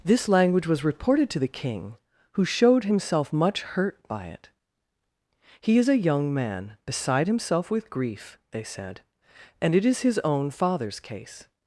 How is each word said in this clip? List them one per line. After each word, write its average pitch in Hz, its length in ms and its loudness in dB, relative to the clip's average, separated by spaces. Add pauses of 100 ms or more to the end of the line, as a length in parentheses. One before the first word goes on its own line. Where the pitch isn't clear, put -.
This 220 240 2
language 185 380 4
was 160 180 0
reported 254 460 2
to 165 100 -4
the 131 80 0
king, 107 500 -8 (340)
who 196 120 0
showed 240 420 4
himself 180 460 0
much 160 300 0
hurt - 460 -4
by 101 200 -8
it. - 220 -14 (1080)
"He 220 180 2
is 240 100 4
a 277 100 4
young 147 360 2
man 107 520 -4
beside 135 420 -2
himself 185 420 -2
with 220 200 -4
grief," 120 500 -8 (120)
they 113 120 -8
said, 95 380 -12 (580)
"and 170 160 2
it 190 80 4
is 247 180 0
his 240 180 0
own 143 320 0
father's 147 500 -4
case." - 480 -16 (180)